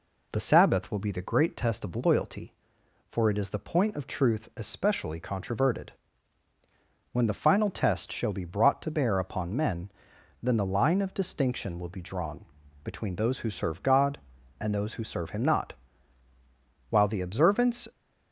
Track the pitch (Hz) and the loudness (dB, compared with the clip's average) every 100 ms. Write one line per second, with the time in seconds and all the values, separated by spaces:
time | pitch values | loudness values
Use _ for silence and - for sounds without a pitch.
0 | _ _ _ 110 - 156 185 98 - 104 | _ _ _ -4 4 6 6 2 0 -2
1 | 104 92 92 120 165 - 120 110 92 107 | -2 -4 -2 0 0 0 -2 -2 -4 -2
2 | 160 127 - - - _ _ _ _ _ | 2 2 0 -8 -12 _ _ _ _ _
3 | _ - 110 101 98 104 - 175 208 - | _ 2 2 2 -2 -4 -2 0 0 -2
4 | 123 - 127 110 - - 104 - 208 - | -8 0 2 2 -6 -8 -8 -2 -2 -2
5 | 82 82 - 95 - 113 135 80 73 _ | -6 -8 -6 -6 -4 0 0 0 -8 _
6 | _ _ _ _ _ _ _ _ _ _ | _ _ _ _ _ _ _ _ _ _
7 | _ 123 113 - 151 202 208 - 120 90 | _ -2 0 2 2 4 0 0 0 0
8 | - - 113 95 87 101 113 - - 156 | -4 -4 -4 -4 -6 4 4 2 -6 -2
9 | 123 95 92 98 87 113 147 87 95 _ | 0 0 0 -4 -2 0 0 -2 -8 _
10 | _ - _ _ 123 117 98 98 131 190 | _ -20 _ _ 0 0 2 2 2 2
11 | 190 - 185 - 135 120 95 85 87 90 | -2 -2 -4 0 -2 -2 -6 -6 -6 -8
12 | 87 95 80 76 - - - - - - | -6 -4 -4 -8 -16 -20 -20 -10 -10 -6
13 | 104 90 113 127 113 - 87 78 131 135 | -4 0 0 0 -4 -2 -2 -2 2 4
14 | 139 143 - - - _ 107 101 104 - | 4 -2 -16 -20 -20 _ -2 -2 -2 -6
15 | 110 - 82 107 135 131 - - _ _ | -6 -4 -4 -2 0 0 -2 -14 _ _
16 | _ _ _ _ _ _ _ _ _ 107 | _ _ _ _ _ _ _ _ _ 4
17 | 104 104 90 107 170 208 247 233 - _ | 4 0 -4 2 2 4 0 0 -8 _
18 | _ _ _ | _ _ _